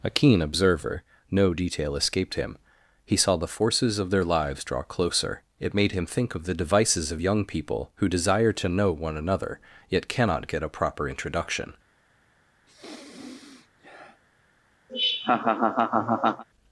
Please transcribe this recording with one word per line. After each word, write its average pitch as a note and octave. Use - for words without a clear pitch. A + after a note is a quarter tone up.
A -
keen A#2
observer, D#2+
no F#2+
detail D#2
escaped -
him; -
he G#2+
saw F#2+
the E2
forces A2
of F#2
their F#2+
lives D#2
draw B1+
closer. -
It -
made G2+
him F2+
think B2
of E2
the F2+
devices F2
of D#2+
young G2+
people B1+
who G2+
desire F#2+
to -
know F#2+
one D#2
another, F2+
yet F2+
cannot F2+
get D#2
a -
proper D2+
introduction. -